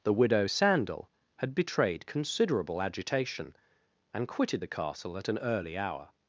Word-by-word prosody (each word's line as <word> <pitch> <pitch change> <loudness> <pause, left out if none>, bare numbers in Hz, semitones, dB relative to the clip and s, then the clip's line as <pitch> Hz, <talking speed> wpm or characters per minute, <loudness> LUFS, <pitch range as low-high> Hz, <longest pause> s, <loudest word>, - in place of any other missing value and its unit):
The 105 - +4
widow 115 -3 +5
Sandal 185 - +3 0.3
had 130 0 -3
betrayed 175 +3 +1
considerable 150 - 0
agitation, 95 +8 -3 0.6
and - - -3
quitted - - 0
the - - -7
Castle 85 +5 -6
at 95 - -8
an 110 0 +1
early 100 -7 -2
hour. 100 -1 -4
110 Hz, 145 wpm, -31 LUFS, 95-140 Hz, 0.6 s, widow